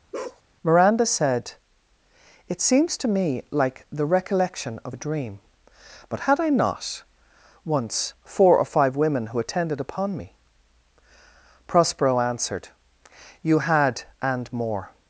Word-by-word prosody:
Miranda 190 +8 +5
said: 140 - +1 1.0
"It 180 0 -6
seems 290 +7 +4
to 260 - -2
me 185 - -1
like 130 -3 -1
the 150 0 -3
recollection 185 - -1
of 125 - -10
a 130 - -11
dream. 140 -10 -6 0.7
But - - -7
had 275 +3 +3
I 325 -2 +1
not 275 - -1 0.6
once 140 - -2
four 190 -3 +5
or - - +1
five 140 -4 +2
women 145 -7 0
who 115 +1 -4
attended 155 +3 -3
upon 190 +5 -5
me?" 95 - -12 1.3
Prospero 150 -7 +3
answered: 120 0 -3 0.7
"You 160 -1 +3
had, 145 -4 +2 0.2
and 125 -3 -3
more. 110 -5 -5
150 Hz, 125 wpm, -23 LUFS, 125-180 Hz, 1.3 s, Miranda